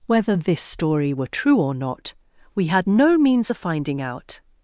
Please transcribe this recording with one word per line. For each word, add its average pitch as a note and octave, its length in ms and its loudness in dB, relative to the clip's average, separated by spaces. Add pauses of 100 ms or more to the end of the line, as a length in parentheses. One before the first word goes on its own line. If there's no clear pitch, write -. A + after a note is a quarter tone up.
Whether A3 280 2
this E3+ 260 0
story D3+ 520 -2
were C3 140 -4
true C#4+ 320 2
or C#3 140 0
not C3 400 -8 (400)
we F#3 140 0
had F#3 200 2
no C#4 300 4
means C4 360 2
of - 80 -4
finding D3 460 -4
out. B2+ 380 -10 (240)